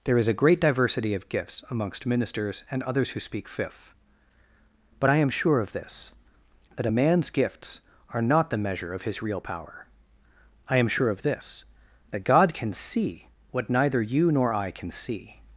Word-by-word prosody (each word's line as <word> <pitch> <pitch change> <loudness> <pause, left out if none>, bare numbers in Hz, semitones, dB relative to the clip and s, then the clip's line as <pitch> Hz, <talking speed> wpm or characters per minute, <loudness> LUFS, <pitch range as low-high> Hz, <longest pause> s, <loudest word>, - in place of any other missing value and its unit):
There 125 -3 +3
is 115 -2 +3
a 115 - +4
great 150 - +5
diversity 125 -8 +2
of 95 - -6
gifts - - -1
amongst 110 +1 -5
ministers 115 -4 -2
and 130 -1 -2
others 130 0 0
who - - -6
speak; - - -7
fifth - - -8 1.1
but 135 0 +5
I 140 - +6
am 150 -3 +4
sure 150 +1 +3
of 105 - -4
this, - - -4 0.6
that 125 - -4
a 115 - +1
man's 150 +8 +3
gifts - - -2 0.3
are 115 - -1
not 160 +7 +4
the 115 - -1
measure 95 -3 -4
of 95 0 -8
his 110 -1 -4
real 105 -4 -3
power. - - -11 0.8
I 130 - +3
am 120 -2 +5
sure 115 +2 +2
of 95 -3 -4
this, - - -2 0.5
that 105 -2 -6
God 170 - +7
can 110 - -5
see - - -1 0.2
what - - -3
neither 125 -1 +3
you 145 +10 +2
nor 125 -5 +3
I 100 -3 -2
can - - -10
see. - - -5
120 Hz, 185 wpm, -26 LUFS, 105-135 Hz, 1.1 s, God